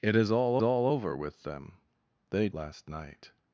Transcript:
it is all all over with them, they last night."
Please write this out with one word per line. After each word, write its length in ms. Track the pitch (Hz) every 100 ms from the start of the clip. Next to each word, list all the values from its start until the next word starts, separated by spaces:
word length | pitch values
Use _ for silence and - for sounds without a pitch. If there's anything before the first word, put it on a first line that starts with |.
it 140 | 107
is 160 | 110 104
all 260 | 113 123 123
all 260 | 113 123 127
over 280 | 143 92
with 280 | 69 73 -
them, 360 | - 71 69 - _ _ _ _ _
they 180 | 98 107
last 360 | 80 76 - -
night." 420 | 78 76 - - _ _